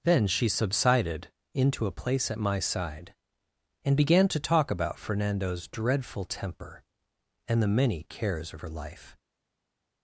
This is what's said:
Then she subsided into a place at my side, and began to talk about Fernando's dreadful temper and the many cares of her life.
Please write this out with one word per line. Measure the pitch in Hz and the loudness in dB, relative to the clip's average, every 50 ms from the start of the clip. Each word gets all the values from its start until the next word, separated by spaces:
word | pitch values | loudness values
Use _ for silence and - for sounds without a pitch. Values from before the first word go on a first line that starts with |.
| _ | _
Then | 170 175 139 107 | 4 4 4 4
she | 95 - - 123 | 2 2 2 0
subsided | 110 - - 113 95 - - - 127 127 127 95 82 80 71 - - _ _ _ _ _ | 0 2 0 -2 0 0 2 4 4 4 4 2 0 -4 -6 -8 -14 _ _ _ _ _
into | 135 127 139 131 - 117 | 2 2 2 2 2 -2
a | 98 | -2
place | - - - 127 131 131 - - | -2 -4 -4 -2 -2 -2 -2 -4
at | 113 - | -4 -2
my | 104 101 98 98 | 0 0 0 0
side, | - - - 98 90 80 76 78 87 - - _ _ _ _ _ _ _ _ _ _ _ _ _ _ | -2 -2 -2 -2 -4 -4 -6 -10 -14 -16 -20 _ _ _ _ _ _ _ _ _ _ _ _ _ _
and | 139 139 | 0 2
began | 135 147 139 165 185 196 190 | 2 4 4 6 6 6 4
to | - 151 | 2 -4
talk | - - 170 160 151 - | 0 2 2 2 4 2
about | 101 87 85 82 - | 0 -2 0 -2 -4
Fernando's | - - - 104 101 104 104 101 98 95 92 90 87 - | -6 -4 -4 -2 0 0 0 0 0 0 -2 -2 -4 -6
dreadful | - - 113 110 120 135 139 123 - - 104 92 | -10 -8 -2 0 0 0 0 -2 -6 -8 -8 -6
temper | - - - - 92 - _ 85 78 80 - _ _ _ _ _ _ _ _ _ _ _ _ _ | -6 -6 -6 -6 -8 -8 _ -14 -16 -16 -18 _ _ _ _ _ _ _ _ _ _ _ _ _
and | - 117 117 | 0 2 2
the | 110 | 4
many | 101 101 117 139 127 92 78 - | 4 4 2 2 2 0 -2 -6
cares | _ - - 113 104 90 78 78 - - | _ -8 -4 -4 -2 -2 -4 -6 -8 -10
of | |
her | 80 - 82 | -10 -10 -8
life. | 78 78 76 78 - - - - - _ _ _ _ _ _ _ _ _ _ _ _ _ _ _ _ _ | -8 -8 -8 -10 -12 -16 -20 -20 -20 _ _ _ _ _ _ _ _ _ _ _ _ _ _ _ _ _